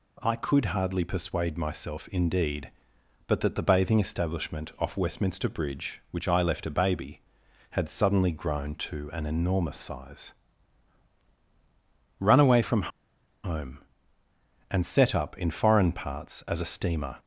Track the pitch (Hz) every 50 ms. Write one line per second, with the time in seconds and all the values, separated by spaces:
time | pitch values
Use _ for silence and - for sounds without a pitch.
0 | _ _ _ - - 113 113 - - - 143 143 123 90 80 101 92 90 92 92
1 | 87 - 95 90 - - - 87 87 85 78 82 78 76 76 - - 82 76 76
2 | - - - 90 87 82 85 92 85 73 73 73 69 - _ _ _ _ _ _
3 | _ _ _ _ _ - 107 - - 98 - - 82 - 95 92 95 92 110 110
4 | 101 - - - 87 80 80 80 - - - 78 78 - - - 87 - - 98
5 | 90 82 - - 98 92 - - - 113 - - 80 71 67 69 - - - -
6 | _ _ - 87 - 95 87 90 90 85 78 - - 82 73 - 90 95 92 80
7 | 71 69 78 _ _ _ _ _ _ _ _ _ _ _ - 98 82 78 - 110
8 | 110 98 98 98 92 90 80 76 - 82 73 73 71 73 73 - - - - 76
9 | 73 71 - 82 76 76 78 82 85 90 95 95 87 76 - - - - 73 65
10 | 67 67 69 - - - - _ _ _ _ _ _ _ _ _ _ _ _ _
11 | _ _ _ _ _ _ _ _ _ _ _ _ _ _ _ _ _ _ _ _
12 | _ _ _ _ 98 101 117 143 147 131 123 120 110 - 123 107 87 - _ _
13 | _ _ _ _ _ _ _ _ - 95 82 78 71 65 65 67 - _ _ _
14 | _ _ _ _ _ _ _ _ _ _ _ _ _ _ - 92 85 - - 139
15 | 131 113 - 87 73 - - - 87 85 - - - 107 110 107 95 87 - -
16 | - 71 69 76 73 - - - - - 95 80 87 - - - - 90 82 78
17 | 71 67 62 - _